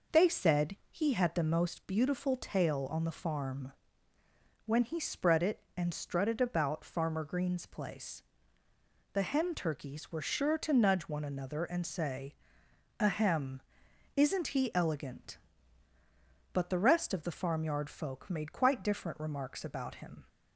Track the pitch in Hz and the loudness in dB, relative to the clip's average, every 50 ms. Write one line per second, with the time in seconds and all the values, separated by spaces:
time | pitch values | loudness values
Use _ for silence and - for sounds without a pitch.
0 | _ _ - 311 370 330 - - - 175 147 147 151 160 196 _ _ _ _ - | _ _ 6 6 6 6 4 4 4 4 6 6 2 0 -4 _ _ _ _ -2
1 | 311 302 233 180 185 165 - 175 160 156 165 165 175 175 - - _ - 190 208 | 0 0 2 2 2 2 2 0 0 2 2 2 2 0 -4 -10 _ -4 0 0
2 | 254 262 277 - - 277 254 - - - - 196 180 160 147 139 139 - - 165 | 2 2 0 -2 -2 -2 -2 -2 -6 -2 2 2 2 2 2 -2 -2 -2 -2 -2
3 | 165 165 - - - 170 156 147 139 135 131 139 - 139 - _ _ _ _ _ | -2 -2 -4 -4 -6 -4 -2 -2 -4 -4 -4 -6 -8 -10 -12 _ _ _ _ _
4 | _ _ _ _ _ _ _ _ _ _ _ _ _ - 220 240 240 - 330 339 | _ _ _ _ _ _ _ _ _ _ _ _ _ 0 2 2 2 0 -2 -6
5 | - - - - - 175 165 160 170 202 214 - _ _ _ - 175 170 165 - | -4 -6 -8 2 4 4 6 6 4 0 -2 -4 _ _ _ -2 -2 -2 -2 -6
6 | - _ - 175 196 220 226 220 - - - 170 151 139 151 - - - - 170 | -8 _ 0 0 0 0 0 0 -2 0 2 0 0 0 -2 -4 -8 -6 -2 -2
7 | 160 165 160 156 151 143 - 175 180 180 180 175 - - - - 139 123 - - | 0 0 -2 -4 -4 -4 -4 -2 0 0 -2 -4 -6 -10 -10 -10 -10 -8 -10 -12
8 | - - - - _ _ _ _ _ _ _ _ _ _ _ _ _ _ _ _ | -14 -14 -16 -16 _ _ _ _ _ _ _ _ _ _ _ _ _ _ _ _
9 | _ _ _ 196 190 - - 294 349 359 330 - - 170 147 - - 139 139 156 | _ _ _ -2 -2 0 0 0 0 0 -2 -2 -2 -2 -2 -2 -8 -10 -10 -10
10 | - - - 156 151 - - - 277 294 311 311 - - 294 247 214 196 190 180 | -10 -6 -6 -6 -4 -4 -2 0 2 0 0 0 0 4 4 6 6 6 4 2
11 | - - 151 147 151 143 139 139 139 135 147 151 165 - 180 175 175 - - - | 0 -4 -4 -4 -4 -4 -4 -6 -6 -4 -4 -4 -4 -2 -2 -4 -4 -4 -2 -2
12 | 160 143 131 131 135 143 - _ - _ _ - - _ _ _ _ _ _ _ | -2 -2 -2 -6 -8 -10 -14 _ -20 _ _ -20 -20 _ _ _ _ _ _ _
13 | 214 208 - - 214 196 170 151 139 131 131 131 - _ _ _ - - _ _ | 2 2 2 2 2 2 2 2 0 -4 -8 -10 -14 _ _ _ -20 -20 _ _
14 | _ _ _ - 294 294 370 381 311 - - 269 262 240 - 180 170 160 151 147 | _ _ _ 4 4 4 4 -2 -2 0 0 0 0 2 2 2 2 2 0 -2
15 | - 131 123 - - - - - _ _ _ _ _ _ _ - _ _ _ _ | -6 -10 -10 -12 -14 -16 -18 -18 _ _ _ _ _ _ _ -20 _ _ _ _
16 | _ _ _ _ _ _ - _ _ _ _ 180 170 - 185 175 185 240 330 330 | _ _ _ _ _ _ -20 _ _ _ _ -4 -2 -2 -2 2 4 4 4 4
17 | - - - 165 - 170 - - - 170 165 156 160 156 147 143 151 147 - - | 2 -4 -6 -4 -4 -8 -6 -2 -2 -2 0 0 -2 -2 -2 -4 -4 -6 -8 -8
18 | 160 139 135 - - - 180 156 156 151 - - 262 269 285 208 185 208 208 - | -8 -8 -8 -10 -8 -6 -6 -6 -6 -8 -2 2 2 2 2 2 -2 -2 -2 -2
19 | - 175 - - 156 156 147 139 135 131 - - - 147 - 135 123 127 - - | -4 -8 -8 -6 -6 -4 -4 -4 -6 -8 -8 -10 -10 -8 -8 -8 -8 -8 -10 -12
20 | 127 - - - - _ _ _ _ _ _ | -14 -14 -14 -16 -18 _ _ _ _ _ _